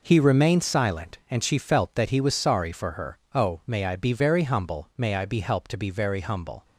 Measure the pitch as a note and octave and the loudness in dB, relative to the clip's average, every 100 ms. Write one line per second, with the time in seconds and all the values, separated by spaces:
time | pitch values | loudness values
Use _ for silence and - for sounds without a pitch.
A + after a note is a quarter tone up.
0 | - E3+ C#3+ C3 D#3 F3 - D#3 A#2 E2 | 6 6 8 6 6 4 2 0 0 -2
1 | E2 - _ A#2+ - C#3+ - D3 F#2 - | -10 -18 _ -4 -2 -2 0 0 0 -2
2 | A2 C3 C#3 - D#3 G#2+ E2+ E2+ F2+ E2 | 0 0 0 0 0 0 -2 -6 -8 -6
3 | D2 - _ C#3 G2+ E2 - A2 F#2+ F#2 | -10 -12 _ 0 0 -2 -6 -4 -2 -2
4 | B2 A#2 C#3+ F3 C#3 A#2+ F2+ D#2 - - | -2 0 2 2 0 -2 -2 -8 -10 -6
5 | A#2 G2 G2 A#2 F#2 G2 - G2+ G2+ F#2 | -2 -2 -4 -6 -2 -4 -4 -6 -6 -4
6 | G2+ G2 E2 G2 E2+ - _ | -4 -4 -4 -6 -6 -12 _